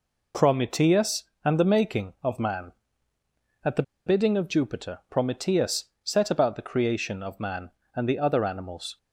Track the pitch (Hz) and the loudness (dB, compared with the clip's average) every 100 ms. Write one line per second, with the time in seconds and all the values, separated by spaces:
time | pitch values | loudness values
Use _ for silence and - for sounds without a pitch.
0 | _ _ _ - 147 135 120 - 160 190 | _ _ _ 4 4 4 -2 2 4 4
1 | 214 - _ _ 151 156 175 214 214 113 | 2 -6 _ _ -2 2 4 2 2 -4
2 | 95 _ 131 117 110 92 87 _ _ _ | -6 _ -6 -2 -4 -4 -10 _ _ _
3 | _ _ _ _ _ _ 151 - 139 _ | _ _ _ _ _ _ -4 -2 -4 _
4 | - 196 214 202 175 320 135 - - 90 | 0 2 2 0 0 0 0 -4 -10 -12
5 | _ 135 127 120 - 185 131 - - _ | _ -2 -2 -2 0 0 0 -4 -8 _
6 | - 208 208 - 123 104 - 127 117 117 | -2 0 0 2 2 0 -4 0 0 -2
7 | - 95 98 - 101 90 90 _ _ - | -4 -6 -8 -8 -8 -6 -10 _ _ -4
8 | 120 139 147 139 101 95 92 87 - - | -2 0 2 2 2 -2 -10 -10 -12 -14
9 | _ | _